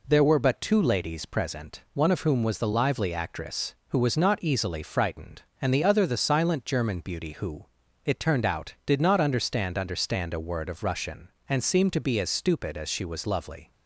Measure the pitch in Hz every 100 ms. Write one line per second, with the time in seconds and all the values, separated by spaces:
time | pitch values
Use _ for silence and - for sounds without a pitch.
0 | - 147 147 151 127 - - 214 151 98
1 | 82 80 - - 82 76 78 - _ 143
2 | 160 180 156 131 113 107 110 110 135 135
3 | 95 82 85 - - - - _ _ 127
4 | 120 147 185 208 165 131 95 82 78 -
5 | 101 - 73 - _ _ 131 131 180 208
6 | 175 120 - 147 170 160 - 131 113 90
7 | 92 82 80 76 92 76 - _ _ _
8 | - 131 160 139 104 80 - - - 143
9 | 165 196 147 123 - 117 92 90 90 90
10 | - 101 87 82 82 85 78 82 98 87
11 | - 73 - _ - 135 - 185 190 165
12 | 131 113 90 - - 170 80 78 78 -
13 | 90 82 104 92 80 73 80 _